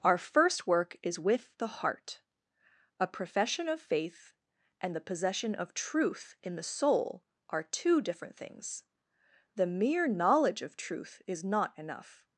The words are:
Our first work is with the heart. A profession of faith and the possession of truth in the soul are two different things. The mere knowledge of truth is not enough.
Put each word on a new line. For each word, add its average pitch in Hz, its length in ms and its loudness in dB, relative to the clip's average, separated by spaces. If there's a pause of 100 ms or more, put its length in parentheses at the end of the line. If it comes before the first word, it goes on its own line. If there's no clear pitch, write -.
Our 180 140 6
first - 480 2
work 175 380 2
is 170 160 -2
with 196 400 0
the 226 80 -4
heart. - 540 -6 (800)
A 190 60 2
profession 208 640 -2
of 320 120 -2
faith 165 540 -4 (460)
and 180 160 -4
the 160 60 -4
possession 190 520 -2
of - 220 -6
truth - 680 -2
in 180 120 -6
the 165 80 -8
soul - 600 0 (260)
are 160 140 -4
two 339 380 2
different 175 360 -8
things. - 480 -14 (720)
The 185 100 2
mere 262 400 2
knowledge 208 560 4
of 135 140 -12
truth - 500 -10
is 170 160 -6
not 196 340 0
enough. 151 500 -12 (100)